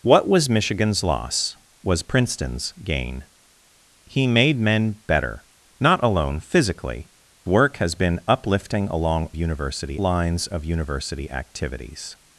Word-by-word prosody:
"What - - +7
was 175 -8 +4
Michigan's 105 -2 +1
loss, - - -1 0.3
was 90 -3 +1
Princeton's 80 - -1
gain. 65 +1 -5 0.8
He 135 - +1
made 125 +3 +5
men 110 0 +2
better, 75 -3 0 0.4
not - - +5
alone 75 0 +1
physically, - - -1 0.4
work - - +4
has 85 -1 -1
been 90 -2 0
uplifting 100 +1 0
along 80 0 -1
university 80 -1 -5
lines 85 -2 0
of 85 -3 -7
university 80 -2 -5
activities. - - -9
85 Hz, 115 wpm, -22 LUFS, 80-110 Hz, 0.8 s, What